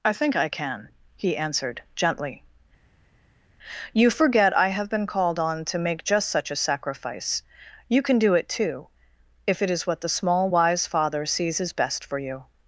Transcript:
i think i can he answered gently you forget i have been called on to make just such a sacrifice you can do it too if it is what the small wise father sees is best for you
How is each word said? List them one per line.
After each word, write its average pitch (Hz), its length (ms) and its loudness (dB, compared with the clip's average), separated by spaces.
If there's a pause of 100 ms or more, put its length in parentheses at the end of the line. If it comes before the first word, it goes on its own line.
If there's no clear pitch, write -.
i 214 100 2
think 294 220 0
i 156 140 0
can 127 400 -8 (260)
he 185 220 -2
answered 147 460 -6 (120)
gently 147 480 -2 (1500)
you 233 200 6
forget 226 440 4
i 185 120 4
have 202 200 -4
been 208 200 -2
called 175 320 0
on 160 240 -2
to 170 160 -4
make 170 240 -2
just 208 260 0
such - 220 -2
a 143 100 -4
sacrifice 135 800 -4 (460)
you 262 160 2
can 247 160 4
do 202 160 4
it - 120 0
too 139 380 -4 (640)
if 196 160 0
it 185 60 0
is 175 180 -2
what 165 140 -2
the - 160 -2
small 185 300 2
wise 175 400 2
father 151 380 0
sees 165 340 -2
is 180 140 -4
best - 320 -4
for 139 140 -6
you 131 260 -8 (240)